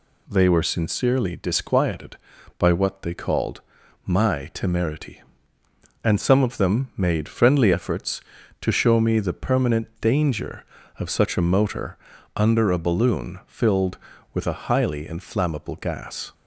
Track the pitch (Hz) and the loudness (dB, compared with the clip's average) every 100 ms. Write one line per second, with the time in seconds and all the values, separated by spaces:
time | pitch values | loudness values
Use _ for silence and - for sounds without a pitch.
0 | _ _ - 98 92 85 80 - 82 - | _ _ -2 2 4 4 2 -4 -4 -2
1 | 120 131 95 85 90 - - 127 143 - | -2 0 -2 -4 -4 -6 0 0 0 -6
2 | - - _ - - _ 87 87 98 - | -12 -20 _ -20 -20 _ 2 2 0 -2
3 | 87 87 - 76 55 - _ _ _ _ | -8 -6 -2 -2 -2 -8 _ _ _ _
4 | - 90 110 76 67 - 92 87 85 78 | -2 2 2 0 -6 -6 -2 0 -2 -6
5 | - - - _ _ _ _ _ _ _ | -14 -18 -20 _ _ _ _ _ _ _
6 | 117 104 - 135 127 - 92 110 135 - | 0 0 4 4 4 2 0 2 -2 -2
7 | 90 82 73 - 120 143 110 85 - 85 | 0 0 -4 2 4 6 4 2 0 -6
8 | - - - - - _ - - 117 117 | -6 -12 -14 -20 -20 _ -4 0 2 2
9 | 113 110 98 - - 131 123 113 113 _ | 2 2 0 -4 -2 0 2 0 -2 _
10 | 113 143 151 110 - - _ - - - | 0 2 0 -2 -6 -12 _ -20 -20 -8
11 | 87 - 104 - 87 92 107 - 53 - | -6 0 0 2 2 2 0 -2 -8 -10
12 | - - _ - 110 113 107 90 85 87 | -20 -20 _ 0 2 2 2 0 0 2
13 | 123 80 58 - _ - 117 95 92 - | 2 0 -4 -12 _ 0 2 2 0 -4
14 | - - _ 90 87 78 - 123 110 73 | -20 -20 _ -4 -4 -6 -2 0 0 -4
15 | 76 85 - 104 87 76 - 78 90 78 | -6 -10 -6 -2 -2 -4 -8 -6 -6 -6
16 | - - - _ | -10 -12 -14 _